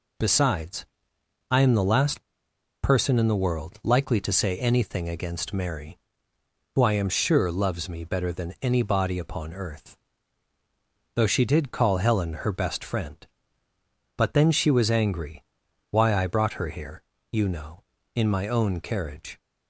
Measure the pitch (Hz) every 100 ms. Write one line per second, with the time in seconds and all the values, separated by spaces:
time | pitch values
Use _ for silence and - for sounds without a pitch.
0 | _ _ 110 - 139 87 80 - - _
1 | _ _ _ _ _ 131 135 113 95 117
2 | 143 - _ _ _ _ _ _ - 135
3 | - 123 113 104 92 80 80 - - 123
4 | 135 107 - 95 101 90 123 123 113 92
5 | 85 85 87 85 - 98 90 78 76 -
6 | _ _ _ _ _ _ _ - 117 104
7 | 98 - - 156 92 87 98 87 87 82
8 | 82 92 90 87 85 - 123 123 104 98
9 | 92 90 82 87 80 87 87 76 - -
10 | _ _ _ _ _ _ _ _ _ _
11 | _ - 110 - 113 151 143 - 113 95
12 | 107 110 85 82 110 92 90 - - 113
13 | 78 73 - _ _ _ _ _ _ _
14 | _ - 110 147 160 156 151 123 107 113
15 | 107 82 76 80 _ _ _ _ _ 107
16 | 113 101 92 110 110 - 80 85 73 85
17 | _ _ _ 110 101 85 76 82 _ _
18 | _ - 110 98 101 120 107 90 - 107
19 | 80 71 - - _ _